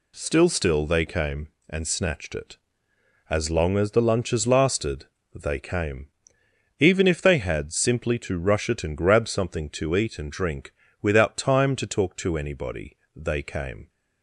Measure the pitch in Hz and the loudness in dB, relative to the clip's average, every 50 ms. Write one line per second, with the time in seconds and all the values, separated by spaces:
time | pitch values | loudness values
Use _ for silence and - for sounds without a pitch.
0 | _ _ _ - - - - 160 170 180 - - - 90 78 76 78 76 85 85 | _ _ _ -12 -6 0 4 4 4 4 4 0 2 2 2 2 2 2 2 0
1 | 82 - - 87 78 73 71 73 80 - _ _ _ - - 80 80 - - - | 0 0 -2 -2 -2 -2 -4 -6 -10 -12 _ _ _ -10 -8 -6 -4 -4 -2 -2
2 | 95 82 73 - - - - - - _ - _ _ _ _ _ _ _ _ _ | -2 -4 -4 -6 -10 -10 -10 -10 -10 _ -20 _ _ _ _ _ _ _ _ _
3 | _ _ _ _ _ _ 80 80 76 80 82 80 82 90 98 101 104 104 - 117 | _ _ _ _ _ _ -2 -2 0 0 2 2 2 2 2 0 0 2 2 2
4 | 117 117 113 120 117 - 123 113 104 120 127 131 135 131 - - - 73 67 67 | 4 4 2 0 0 -2 -2 -2 2 2 4 4 4 2 0 -2 -4 -6 -6 -6
5 | - _ _ _ _ _ _ 87 - 76 71 69 - - - 90 82 73 67 65 | -12 _ _ _ _ _ _ -8 -6 -4 -4 -4 -6 -6 -4 -4 -4 -4 -6 -10
6 | 69 _ _ _ _ _ _ _ _ _ _ _ _ _ _ _ 139 175 190 185 | -14 _ _ _ _ _ _ _ _ _ _ _ _ _ _ _ 4 4 6 6
7 | 190 185 170 - - 190 180 143 95 92 78 76 73 80 - - - 120 120 117 | 4 4 2 4 4 4 4 4 2 0 -2 -2 -2 -4 -4 -2 0 0 0 0
8 | - 117 120 117 - - 95 85 85 98 104 107 - - 120 - - 78 76 71 | 0 -2 -4 -2 -2 -4 -4 0 2 2 2 2 0 -4 -4 -4 -4 -8 -4 0
9 | 82 90 104 117 117 - - - 95 85 - 82 78 73 - - 80 78 85 98 | 4 4 4 4 2 0 -4 -4 -4 -4 -4 -8 -8 -8 -8 -6 -2 0 0 0
10 | 113 113 - - 73 73 - - 95 85 73 69 - - _ _ _ _ _ _ | 0 -2 -6 -10 -10 -10 -6 -4 -4 -4 -4 -8 -12 -18 _ _ _ _ _ _
11 | - 104 104 110 110 - _ - - 135 135 131 139 139 135 - - 101 - - | 0 4 6 6 4 4 _ -4 0 2 2 2 2 2 0 -4 -6 -6 -2 -2
12 | 95 90 _ - - 95 82 78 73 73 73 67 69 62 58 57 50 - _ _ | -2 -2 _ -6 -4 -4 -2 -2 -4 -6 -8 -8 -8 -8 -8 -10 -12 -14 _ _
13 | _ _ _ - 78 82 76 73 71 - - 78 69 65 57 50 - _ _ _ | _ _ _ -8 -6 -4 -4 -4 -6 -6 -8 -8 -8 -8 -10 -14 -18 _ _ _
14 | _ _ _ _ | _ _ _ _